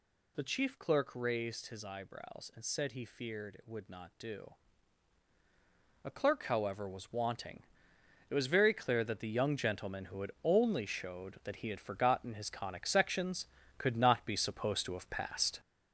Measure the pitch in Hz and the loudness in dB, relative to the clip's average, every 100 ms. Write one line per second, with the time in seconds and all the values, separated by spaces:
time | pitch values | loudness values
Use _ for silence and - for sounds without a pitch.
0 | _ _ _ - 135 - 262 - - 151 | _ _ _ -8 -4 0 0 -2 4 4
1 | 135 123 120 117 117 110 - 110 104 98 | 4 -2 0 2 0 -4 -8 -10 -8 -8
2 | 95 - - - - - - - 143 123 | -10 -12 -12 -12 -14 -10 -6 -2 -2 -4
3 | 113 - 117 110 104 - - 113 101 90 | -10 -6 -6 -4 -8 -12 -10 -10 -8 -12
4 | 87 _ 113 101 92 - _ _ _ _ | -14 _ -8 -8 -10 -18 _ _ _ _
5 | _ _ _ _ _ _ _ _ _ _ | _ _ _ _ _ _ _ _ _ _
6 | 139 - 269 302 - 117 101 98 98 95 | -12 2 2 2 2 2 2 -2 -6 -8
7 | - 117 117 117 - - - _ _ _ | -6 0 0 -2 -8 -14 -20 _ _ _
8 | _ - - 139 131 180 214 226 - 120 | _ -20 -2 -2 4 6 6 4 2 2
9 | 113 107 110 113 143 143 113 101 101 98 | 2 -2 0 2 2 4 0 0 -4 -6
10 | 95 98 98 - 156 196 240 160 101 - | -6 -6 -6 -2 4 6 6 2 -2 -4
11 | 92 90 92 - - - 113 98 - 98 | -6 -8 -10 -10 -10 -6 -6 -6 -6 2
12 | 123 127 123 107 104 - 95 90 - 196 | 4 4 -2 -8 -8 -6 -6 -6 2 4
13 | - - 185 180 - - - - 135 117 | 4 0 -2 -6 -10 -16 -20 -2 -2 6
14 | 123 117 - 101 - - 110 98 - 90 | 6 6 2 -2 -2 -2 -2 0 -2 -8
15 | - - 101 - - - _ _ _ | -6 -6 -6 -2 -2 -4 _ _ _